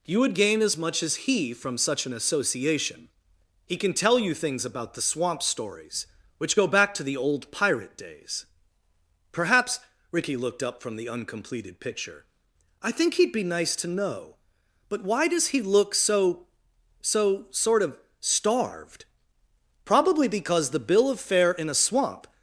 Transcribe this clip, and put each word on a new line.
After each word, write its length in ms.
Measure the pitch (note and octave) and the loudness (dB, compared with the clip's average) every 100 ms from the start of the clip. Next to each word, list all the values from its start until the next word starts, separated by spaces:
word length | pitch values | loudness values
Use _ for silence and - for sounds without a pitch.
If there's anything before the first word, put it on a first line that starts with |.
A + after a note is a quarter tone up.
You 140 | - G3+ | 0 2
would 140 | C4 | 2
gain 280 | F#3 G#3 A3 | 4 2 4
as 160 | G#3+ D#3 | 2 0
much 260 | E3 D#3+ | -2 -2
as 240 | D#3+ - - | -4 -2 0
he 260 | B3+ B2+ | 0 0
from 240 | A#2+ C3+ A#2+ | -4 -6 -2
such 280 | - C#3+ | -2 -2
an 80 | C3 | -4
association. 960 | A#2 - D#3 A#2+ C3 C#3+ D3 - - - _ _ _ _ _ | -4 -2 0 0 0 0 0 -2 -8 -20 _ _ _ _ _
He 120 | _ - | _ -2
can 160 | G3 | -2
tell 240 | - G3+ B3 | 2 2 4
you 140 | G3+ | 2
things 320 | D3+ D#3+ C3 | -2 -4 -4
about 300 | A#2+ C3 A2+ | -6 -8 -10
the 60 | - | -4
swamp 420 | - D#3 F3 D#3+ | -4 0 -2 0
stories 640 | - - G#2+ E2 D#2 - - _ _ _ | -2 -4 -6 -12 -10 -10 -10 _ _ _
which 200 | D#3 | 0
go 140 | - F#3 | 2 4
back 260 | G3 G3+ | 4 4
to 80 | G3+ | 0
the 140 | C#3 C3+ | -6 -2
old 340 | C#3 C#3+ - | -2 -2 -6
pirate 460 | - G3+ C3 F#2 - | 0 2 2 -4 -16
days. 500 | F#2 D2+ - - - _ _ _ _ _ _ _ _ | -16 -16 -12 -12 -12 _ _ _ _ _ _ _ _
Perhaps" 480 | - E3+ B3 A#3+ - - _ _ | -4 4 4 2 -8 -10 _ _
Ricky 240 | E3+ D3+ B2+ | -4 -2 -4
looked 260 | B2 - | -4 -4
up 180 | B2+ - | -6 -6
from 140 | B2 | -10
the 140 | A2 A#2 | -8 -6
uncompleted 720 | A#2+ A2 A2 - A#2+ G2+ F2+ | -8 -8 -12 -8 -10 -10 -10
picture. 460 | B2+ - - D2+ _ _ _ _ _ _ | -10 -8 -12 -14 _ _ _ _ _ _
"I 120 | A3 | -6
think 220 | A#3+ E4+ | 0 0
he'd 180 | E4 F4 | 4 2
be 100 | A3 | 2
nice 320 | F3+ E3+ E3 - | -2 -2 -2 -4
to 120 | E3+ | -4
know. 480 | F3+ G3 G#2 D#2 _ _ _ _ _ _ | -4 -4 -6 -12 _ _ _ _ _ _
But 140 | G#3 | -6
why 240 | F#3+ A#3 D#4+ | -2 0 2
does 220 | F4 - | 0 0
he 120 | C#4 | 0
look 340 | G3 G3+ G3+ | 4 4 4
so 520 | - - G#3 F#3 F3 - _ _ _ _ _ | 0 2 4 2 0 -12 _ _ _ _ _
so 460 | - A3 G#3 G3 - | -2 2 2 0 -4
sort 320 | - A3 A3+ | -2 2 4
of 140 | F3 - _ _ | 2 -2 _ _
starved?" 840 | - - - B3 A#2+ E2 D#2 - - _ _ _ _ _ _ _ | -2 0 2 2 0 -6 -18 -20 -20 _ _ _ _ _ _ _
"Probably 460 | - A3+ E4 D#4 B3 | 4 4 6 4 2
because 420 | G#3 - F3 C#3+ | 0 0 0 0
the 80 | D#3 | -2
bill 320 | A2 G3 C4+ | 4 4 4
of 80 | A#3 | -2
fare 320 | - F#3 F3 | 0 4 4
in 180 | F3 D#3 | 2 -2
a 60 | |
swamp 540 | C3 - A#3+ A3+ F#2 - _ | 0 2 0 -2 -6 -18 _